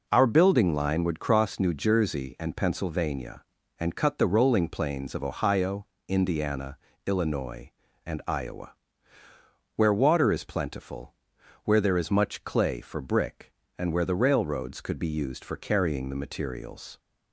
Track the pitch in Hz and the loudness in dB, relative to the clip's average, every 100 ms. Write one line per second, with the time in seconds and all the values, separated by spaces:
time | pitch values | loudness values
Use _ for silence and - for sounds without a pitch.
0 | _ 110 127 110 190 147 92 76 73 80 | _ 4 6 6 6 6 4 2 2 2
1 | 85 80 - 110 107 - 92 78 110 113 | 0 -2 2 2 2 0 0 2 2 2
2 | 101 71 67 - 85 - 92 85 92 80 | 2 -2 -8 -6 -6 0 -2 0 -4 -2
3 | 80 69 57 - _ _ _ _ 85 - | -2 -4 -8 -14 _ _ _ _ -4 0
4 | 151 - 107 104 131 113 82 - 76 69 | -2 0 2 4 4 2 0 -2 -4 -4
5 | 67 78 69 - 104 98 92 101 - _ | -6 -6 -6 -2 0 0 0 -4 -12 _
6 | - 95 92 78 76 67 67 67 _ _ | -2 0 2 0 -2 -6 -8 -14 _ _
7 | - 95 80 73 64 58 60 _ _ _ | -2 0 0 -2 -6 -10 -16 _ _ _
8 | - 80 - 73 62 52 50 _ _ _ | -8 -6 -4 -4 -4 -10 -14 _ _ _
9 | _ - - - _ _ _ - 107 101 | _ -20 -20 -20 _ _ _ 2 2 4
10 | 139 170 123 82 - - 71 - - 62 | 4 4 2 0 -2 -4 -4 -8 -10 -12
11 | 62 _ _ _ - - - 107 98 90 | -12 _ _ _ -20 -8 2 4 4 2
12 | 82 101 104 - - 123 90 60 - 80 | 2 2 2 -4 -4 0 0 -2 -8 -10
13 | 65 110 67 _ - _ _ - 90 82 | -2 0 0 _ -20 _ _ -6 -2 0
14 | 85 90 131 135 80 69 65 71 - 76 | 0 2 2 2 0 -4 -6 -10 -6 -4
15 | 82 76 69 62 - 78 - 104 87 69 | -2 -2 -4 -6 -10 -10 -2 0 0 -2
16 | 65 69 69 - 71 60 55 52 - - | -4 -6 -6 -6 -6 -6 -10 -14 -18 -20
17 | _ _ _ | _ _ _